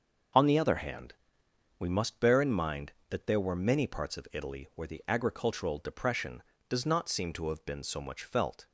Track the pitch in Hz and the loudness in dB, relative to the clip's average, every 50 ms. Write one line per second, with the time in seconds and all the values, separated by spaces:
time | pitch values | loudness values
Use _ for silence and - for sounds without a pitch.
0 | _ _ _ _ _ _ - 131 143 147 143 156 160 139 85 - - - 127 120 | _ _ _ _ _ _ 6 6 8 8 4 4 4 2 2 0 -2 -8 -8 -8
1 | 123 117 - _ _ _ _ _ _ _ _ _ _ _ _ _ 92 87 90 98 | -12 -16 -20 _ _ _ _ _ _ _ _ _ _ _ _ _ -2 0 2 0
2 | 117 - - _ - 117 123 135 147 139 113 90 82 78 76 71 73 73 - _ | 0 0 -2 _ 4 6 6 6 4 2 2 0 0 -2 -4 -6 -8 -12 -16 _
3 | _ _ - 95 _ - 107 107 95 92 90 90 92 110 131 151 131 - - - | _ _ -8 -6 _ 0 0 2 2 0 -2 0 2 2 2 2 0 -2 -2 -6
4 | 76 - - 73 67 - - 76 71 69 69 69 67 - _ - 82 - 82 - | -6 -4 -6 -10 -10 -8 -8 -6 -6 -6 -8 -8 -12 -14 _ -10 -8 -8 -8 -8
5 | - - 110 120 123 110 - - - 117 - - - 85 73 76 - - - - | -2 -2 -2 0 0 -2 -2 0 -2 -2 -2 0 -2 -2 -2 -2 -6 -10 -8 -2
6 | - 127 117 - - 65 62 62 - _ _ _ _ _ 131 123 123 151 160 170 | -2 -2 -2 -2 -6 -6 -10 -12 -16 _ _ _ _ _ -4 -2 0 0 0 0
7 | - - - - 90 85 80 - 82 78 78 76 _ - 73 71 71 - - 76 | 0 -2 -2 -2 -2 -4 -4 -2 -2 -2 -4 -4 _ -8 -6 -6 -6 -6 -6 -6
8 | 71 67 65 - - - - 127 95 64 - - - _ | -6 -6 -10 -10 -12 -2 0 0 0 0 -2 -12 -20 _